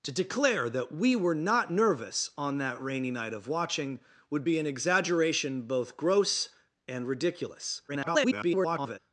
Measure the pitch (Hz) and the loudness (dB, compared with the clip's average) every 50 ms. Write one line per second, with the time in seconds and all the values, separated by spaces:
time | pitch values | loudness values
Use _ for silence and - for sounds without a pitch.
0 | - - 131 175 180 190 - 240 285 269 226 165 120 120 113 131 151 - - 151 | -8 -4 -2 -2 -2 0 0 2 4 4 4 2 0 0 0 -2 -4 -4 -2 2
1 | 208 254 254 226 175 175 165 151 160 190 226 240 208 - 170 196 226 220 165 117 | 4 4 4 4 2 2 2 2 2 2 2 2 2 2 2 4 4 4 4 0
2 | 113 95 - - - - _ - 143 143 143 143 139 135 123 - 131 135 135 131 | -4 -6 -4 -6 -6 -6 _ -4 -4 -2 -2 -2 -2 -2 -4 -4 -6 -4 -4 -2
3 | 131 127 123 120 113 110 110 104 95 120 156 170 170 - - - 143 135 135 117 | -2 -4 -4 -4 -6 -6 -6 -8 -6 -4 -2 -2 -2 -2 -2 -4 -4 -4 -6 -10
4 | _ _ _ _ _ _ 147 147 131 170 165 160 156 147 139 123 - 175 180 196 | _ _ _ _ _ _ -4 0 2 2 2 2 0 -2 -4 -2 0 2 2 2
5 | 175 170 175 165 160 165 151 - - 139 135 131 117 113 131 127 120 - - - | 2 2 2 2 4 2 2 0 -2 -2 -4 -4 -2 -2 -2 -2 -2 -4 -6 -2
6 | 147 170 190 208 196 190 - - - - _ _ _ _ _ _ _ - 127 127 | 2 4 4 4 4 4 0 -2 -4 -6 _ _ _ _ _ _ _ -10 -8 -6
7 | 123 127 135 123 165 175 175 - 135 - - - - - - - _ - 143 143 | -4 -4 -2 0 0 -2 -2 -2 -8 -8 -8 -10 -8 -8 -8 -10 _ -6 -6 -4
8 | 139 165 170 311 269 247 - 104 208 175 165 185 185 165 170 156 139 117 107 92 | -2 2 2 4 4 2 0 2 0 0 2 2 2 0 0 -2 -4 -6 -8 -12
9 | _ _ | _ _